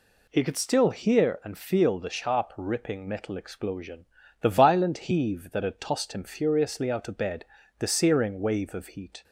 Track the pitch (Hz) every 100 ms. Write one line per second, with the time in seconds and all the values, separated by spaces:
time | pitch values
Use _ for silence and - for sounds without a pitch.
0 | _ _ _ 151 131 139 - 262 214 -
1 | 208 240 143 - 107 98 - 185 156 92
2 | 87 - - 123 - - 95 120 - 98
3 | 95 104 - 95 - - 101 92 87 85
4 | _ _ - _ 120 98 139 180 180 156
5 | - 175 120 90 90 104 98 - - 147
6 | - 104 87 - 156 151 147 - 127 117
7 | - 101 101 85 - - _ _ 110 -
8 | 165 151 107 92 107 107 95 92 - -
9 | 90 - _